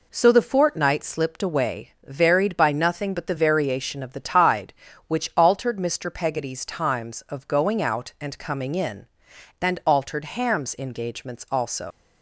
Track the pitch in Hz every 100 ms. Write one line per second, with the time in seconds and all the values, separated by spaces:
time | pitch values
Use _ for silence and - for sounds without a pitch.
0 | _ - 240 233 - 262 294 - 143 143
1 | - - 160 - 190 147 120 90 123 _
2 | - 139 170 185 202 175 156 143 170 175
3 | 202 185 - 160 156 156 143 131 - 143
4 | 127 135 - 180 160 110 92 _ - -
5 | _ 160 - - 170 196 247 208 175 -
6 | 175 - 165 151 139 131 - - 156 123
7 | 117 113 _ 143 - 143 170 220 139 113
8 | 120 _ 143 - - 139 135 175 156 98
9 | 104 _ _ - - _ 180 180 - 143
10 | 135 151 151 226 247 190 127 - 131 120
11 | 117 117 131 120 - 135 117 - 87 _
12 | _ _